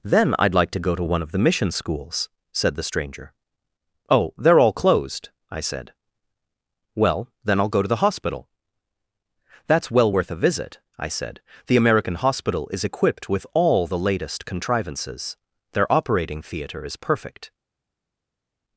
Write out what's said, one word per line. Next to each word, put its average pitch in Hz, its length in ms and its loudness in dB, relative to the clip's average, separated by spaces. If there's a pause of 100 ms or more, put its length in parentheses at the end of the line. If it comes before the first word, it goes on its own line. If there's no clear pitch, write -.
'Then 143 360 2
I'd 95 160 2
like 87 160 4
to 95 80 -4
go 87 160 0
to 87 80 -4
one 85 180 0
of 80 100 -8
the 92 60 -4
mission 104 340 2
schools,' - 580 -6 (220)
said 78 240 -2
the 80 80 -6
stranger. 69 500 -8 (760)
'Oh, 104 280 2
they're 160 220 6
all 117 140 6
closed,' 101 560 0 (200)
I 80 100 -8
said. 65 340 -8 (1000)
'Well, 101 340 0 (140)
then 101 160 2
I'll 104 160 0
go 98 60 4
to 98 60 -2
the 113 160 0
hospital.' - 440 -2 (1200)
'That's 156 240 2
well 117 200 4
worth 95 220 0
a 85 100 -6
visit,' 127 380 -2 (200)
I 78 100 -6
said, - 320 -10 (260)
'the 123 100 4
American 113 380 4
hospital 87 560 -2
is 98 140 -4
equipped - 440 -2
with 95 240 -2
all 135 340 2
the 87 120 -2
latest 90 460 -4
contrivances. 87 920 -6 (360)
Their 101 180 0
operating 85 520 0
theatre 73 420 -10
is 69 120 -10
perfect.' - 540 -8 (1300)